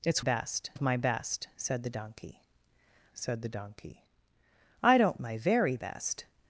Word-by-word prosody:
"It's 165 Hz, -1 st, +2 dB
best 125 Hz, -3 st, -1 dB
of 140 Hz, -, -16 dB
my 130 Hz, -2 st, +2 dB
best," 120 Hz, -, -1 dB
said 125 Hz, -2 st, -3 dB
the 125 Hz, -, -6 dB
Donkey 110 Hz, 0 st, -11 dB, 0.7 s
said 120 Hz, -2 st, -5 dB
the 115 Hz, -1 st, -7 dB
Donkey. 100 Hz, -1 st, -12 dB, 0.8 s
"I 250 Hz, +2 st, +9 dB
don't 220 Hz, -7 st, +5 dB
my 115 Hz, -1 st, -6 dB
very 185 Hz, -, +3 dB
best. 125 Hz, -, -5 dB
125 Hz, 150 wpm, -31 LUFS, 110-145 Hz, 0.8 s, I